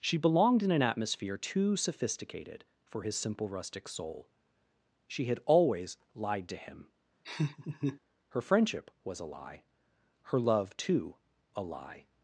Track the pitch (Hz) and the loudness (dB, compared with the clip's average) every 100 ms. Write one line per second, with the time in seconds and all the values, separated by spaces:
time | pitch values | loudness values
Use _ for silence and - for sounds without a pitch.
0 | - 170 165 165 226 240 196 160 123 117 | 0 4 4 6 6 6 4 4 4 2
1 | 110 - 98 98 - 190 202 202 - - | -4 -4 -4 -6 -2 0 2 2 -2 -2
2 | - - - 82 78 78 - _ _ 110 | -4 -4 -8 -10 -12 -16 -18 _ _ -6
3 | 107 - 113 101 104 95 - 98 - - | -4 -4 -4 -4 -4 -4 -8 -12 -10 -8
4 | 82 71 - _ _ _ _ _ _ _ | -8 -10 -16 _ _ _ _ _ _ _
5 | _ - 123 117 - 160 165 90 90 - | _ -6 -2 -2 4 6 6 0 -6 -12
6 | _ - 104 104 90 90 - - - _ | _ -8 -4 -4 -6 -12 -12 -18 -20 _
7 | _ _ - - 151 - - - 143 - | _ _ -14 -4 -4 -4 -12 -4 -4 -4
8 | _ _ _ 127 - 214 113 90 - _ | _ _ _ -6 4 4 6 0 -10 _
9 | - 90 80 69 69 76 _ _ _ _ | -10 -8 -10 -10 -14 -16 _ _ _ _
10 | _ _ - 131 117 107 98 - - 165 | _ _ -2 2 4 4 2 -6 0 0
11 | 80 - _ _ _ - 90 76 67 - | -2 -14 _ _ _ -10 -8 -10 -12 -18
12 | _ _ | _ _